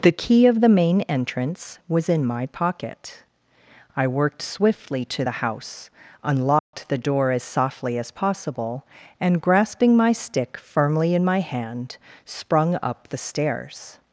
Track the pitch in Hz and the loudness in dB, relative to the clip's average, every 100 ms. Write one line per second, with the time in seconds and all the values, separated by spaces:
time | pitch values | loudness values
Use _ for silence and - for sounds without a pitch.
0 | 175 165 - 240 247 226 233 196 170 190 | 4 2 2 4 6 6 4 6 4 2
1 | - 143 123 - 127 185 - - - 165 | 0 -2 -2 -4 -6 -6 -14 -20 -2 -2
2 | 160 165 127 120 131 - 170 - 113 - | 0 0 0 -2 -8 -4 -4 -4 -12 -12
3 | - - _ _ _ _ _ - _ - | -20 -20 _ _ _ _ _ -20 _ -2
4 | 131 131 147 - - - 208 220 - 135 | -2 0 -2 -2 -14 0 0 0 -6 -6
5 | 123 - 127 113 120 110 - - - _ | -4 -4 -4 -2 -4 -4 -14 -18 -20 _
6 | - - - 135 131 151 _ - - 139 | -20 -8 -2 0 2 2 _ -20 -6 -4
7 | 143 139 131 127 - - 131 - 127 120 | -2 0 0 -2 -2 -2 -2 -2 -4 -4
8 | 117 - 196 190 - 117 113 127 _ - | -6 -4 -4 -2 -6 -6 -6 -8 _ -20
9 | - _ 180 175 180 185 214 - 240 233 | -20 _ 0 2 4 4 2 2 4 6
10 | 226 226 - - 123 - - - 147 156 | 4 0 -2 -4 -4 -10 -4 0 2 2
11 | 165 175 185 190 170 123 113 120 127 - | 2 2 2 0 -2 -6 -6 -8 -10 -14
12 | - - - - - 156 165 175 123 - | -20 -20 -18 -16 0 0 2 -2 -4 -8
13 | _ 131 - - 147 120 135 - - - | _ -10 -8 -4 -2 -4 -8 -18 -20 -20
14 | _ | _